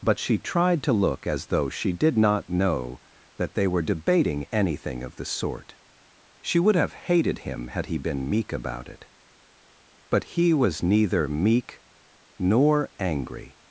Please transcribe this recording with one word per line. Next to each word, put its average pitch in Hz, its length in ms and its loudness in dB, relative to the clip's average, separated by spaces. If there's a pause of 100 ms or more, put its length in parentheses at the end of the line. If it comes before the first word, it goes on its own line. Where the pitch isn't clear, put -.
But 107 140 2
she - 200 0
tried 175 460 0
to 139 100 2
look 92 340 0
as 76 200 -4
though 73 220 0
she 92 240 -2
did 131 240 2
not 104 320 2
know 80 520 0 (360)
that 87 160 -4
they 98 140 0
were 90 140 2
debating 85 680 0
anything 76 520 -2
of 64 120 -12
the 69 100 -8
sort. - 500 -8 (680)
She - 180 -2
would 190 160 4
have 113 180 0
hated 160 460 0
him 60 280 -8
had 76 180 -6
he 82 120 -4
been 69 320 -4
meek 107 220 -2
about 60 380 -8
it. - 160 -18 (1040)
But 107 140 2
he 170 300 2
was 120 280 2
neither 92 460 4
meek 95 560 0 (560)
nor 135 600 2
angry. 67 580 -4 (120)